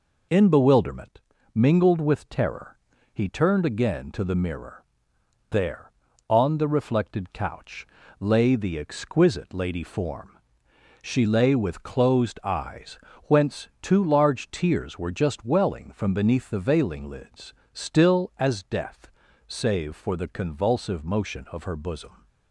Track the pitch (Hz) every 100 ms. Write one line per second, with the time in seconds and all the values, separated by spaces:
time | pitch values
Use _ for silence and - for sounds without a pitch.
0 | _ _ _ 175 208 151 131 131 90 62
1 | - - _ _ _ 110 127 175 180 170
2 | 151 143 - - 98 - - _ _ _
3 | _ - 98 - 170 196 165 107 120 76
4 | 73 - 92 90 87 71 - - _ _
5 | _ _ _ _ _ 107 87 - - _
6 | _ _ _ 110 135 156 151 147 - 110
7 | 104 104 90 - 92 80 - - - _
8 | - - 101 110 123 127 98 78 76 -
9 | - 156 175 76 - 92 90 87 80 -
10 | 85 69 - _ _ _ _ _ _ _
11 | - 131 110 110 127 135 98 - - -
12 | 127 131 120 - 101 85 69 - - -
13 | - - _ 147 147 - - _ - 190
14 | 180 147 147 131 - - 175 113 69 -
15 | 87 90 147 - 113 175 175 - - -
16 | 101 95 104 127 - 104 92 160 113 71
17 | 71 69 - - - _ _ - - 151
18 | 175 180 180 - 135 107 - 98 - -
19 | - _ _ _ _ - 117 98 76 78
20 | - 87 87 - 90 73 101 123 - 87
21 | 78 104 101 - - 85 95 80 85 80
22 | - - _ _ _